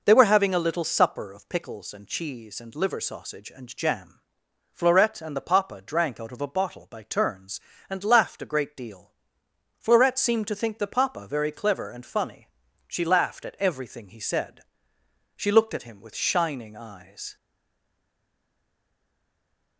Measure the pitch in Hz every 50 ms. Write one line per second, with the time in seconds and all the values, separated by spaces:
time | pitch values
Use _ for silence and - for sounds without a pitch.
0 | _ 202 214 254 233 196 214 208 196 196 185 175 165 165 160 175 160 - - -
1 | 180 160 - 131 110 98 98 104 - _ - 175 - 135 117 104 92 - - 101
2 | 101 - - - 170 151 131 120 113 107 - - 117 117 113 147 180 185 151 113
3 | - - 117 85 - - - 101 107 - - 135 131 117 - - - 156 123 95
4 | 92 87 - _ _ _ _ _ _ _ _ _ _ _ _ - 170 170 175 185
5 | 208 214 214 - 160 156 143 139 - - 175 196 185 - 107 95 98 - 147 165
6 | 170 139 117 - 117 110 127 120 143 135 _ 185 190 180 - - - _ - 113
7 | 107 _ - 202 214 143 98 95 95 95 - - _ - - - - _ 190 190
8 | 190 208 240 233 185 - - - 143 110 151 151 147 147 _ - 123 113 98 90
9 | - _ _ _ _ _ _ _ _ _ _ _ _ _ _ _ - - 233 226
10 | 254 269 254 - - - 233 226 208 - 208 - - 226 214 _ 208 196 - 247
11 | 269 262 - 101 101 98 135 147 147 151 147 - - 208 190 123 107 101 117 123
12 | 123 - - 214 180 - - - - _ _ _ _ _ _ _ _ _ - -
13 | 170 160 185 175 151 113 - - - 107 - - 196 185 147 127 131 110 - 123
14 | 107 92 101 113 - - - 156 107 - - - _ _ _ _ _ _ _ _
15 | _ _ _ _ _ _ _ - - 202 202 220 220 - - 127 - 120 107 98
16 | 107 110 - - - - - 180 170 160 147 127 113 107 107 110 117 110 101 90
17 | 90 92 - - - - - _ _ _ _ _ _ _ _ _ _ _ _ _
18 | _ _ _ _ _ _ _ _ _ _ _ _ _ _ _ _ _ _ _ _
19 | _ _ _ _ _ _ _ _ _ _ _ _ _ _ _